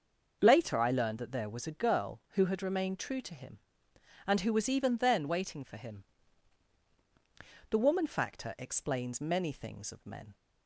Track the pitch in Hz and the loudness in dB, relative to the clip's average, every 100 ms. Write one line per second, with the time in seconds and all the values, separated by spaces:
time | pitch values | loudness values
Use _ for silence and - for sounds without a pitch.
0 | _ _ _ _ 208 302 - 123 120 127 | _ _ _ _ 8 8 4 0 2 2
1 | 113 110 117 127 104 117 - 156 233 160 | -2 -4 -6 -4 -4 -4 -8 -2 2 2
2 | 101 110 _ - 180 190 190 190 190 190 | 0 -10 _ 0 2 0 -2 -2 -2 -4
3 | - 262 - 143 - 107 _ _ _ - | -6 -6 -6 -14 -14 -16 _ _ _ -20
4 | _ - - 202 196 220 214 269 262 240 | _ -12 -2 0 2 2 2 2 2 2
5 | 254 214 143 175 190 151 131 - 117 101 | 4 2 2 -2 -2 -8 -12 -10 -12 -12
6 | - _ _ _ _ _ _ _ _ _ | -16 _ _ _ _ _ _ _ _ _
7 | _ _ _ - - - - 220 254 359 | _ _ _ -20 -20 -20 -2 4 4 4
8 | 320 - 120 - 117 - 131 - - 131 | 0 -2 -4 -4 -10 -8 -8 -6 -2 -2
9 | 123 120 151 180 175 135 110 107 104 101 | -2 -4 -2 0 -2 -6 -10 -10 -12 -12
10 | 104 104 104 101 _ _ | -14 -14 -14 -20 _ _